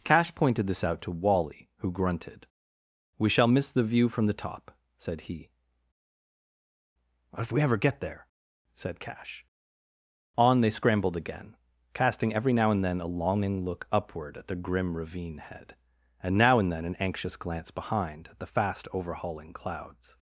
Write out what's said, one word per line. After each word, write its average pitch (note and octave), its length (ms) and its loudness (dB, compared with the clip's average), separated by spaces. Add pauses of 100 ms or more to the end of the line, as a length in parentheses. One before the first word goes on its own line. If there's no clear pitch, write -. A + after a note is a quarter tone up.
Cash E3 320 4
pointed A#2 320 2
this F#2+ 160 -2
out E2+ 200 -2
to G2+ 80 -6
Wally, F2 640 0
who F#2+ 140 -4
grunted. F2+ 560 -4 (720)
"We G#2+ 100 2
shall A#2+ 180 4
miss C3+ 240 4
the B2 120 2
view A#2+ 260 4
from A2+ 160 0
the G#2 80 0
top," - 420 -10 (220)
said E2 240 -8
he. E2 300 -12 (1900)
"If A#2 160 -4
we D3 100 2
ever B2+ 160 2
get C3+ 220 0
there," D#2 280 -10 (460)
said - 280 -10
Cash. - 440 -14 (920)
On B2 240 6
they A2 80 6
scrambled G2 480 2
again, E2 400 -10 (360)
casting A#2 400 0
every A#2+ 200 2
now A2 180 4
and G2+ 120 2
then F2+ 180 0
a E2+ 60 -6
longing F#2 580 0
look F2+ 260 -6
upward D#2+ 460 -4
at - 100 -16
the F#2+ 80 -4
grim F2+ 400 -2
ravine E2 440 -8
head, - 360 -18 (460)
and F#2 160 0
now A#2+ 200 6
and F#2+ 140 4
then E2 140 -4
an F2+ 100 -2
anxious F#2+ 400 -4
glance E2+ 340 -6
behind E2 600 -6
at - 100 -20
the - 80 -10
fast G2 480 -2
overhauling E2 600 -8
clouds. - 640 -12 (180)